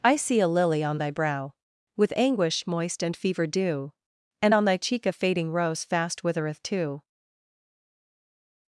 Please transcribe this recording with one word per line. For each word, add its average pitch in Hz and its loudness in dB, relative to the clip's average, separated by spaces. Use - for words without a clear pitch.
I 254 6
see 247 0
a 185 4
lily 170 2
on 151 -2
thy 147 -2
brow, 143 -4
With 208 2
anguish 214 0
moist 170 -4
and 170 -2
fever 180 0
dew; 156 -2
And 214 6
on 208 4
thy 190 4
cheek 240 -4
a 185 2
fading 175 -2
rose 165 -2
Fast 170 -4
withereth 156 -2
too. 151 -4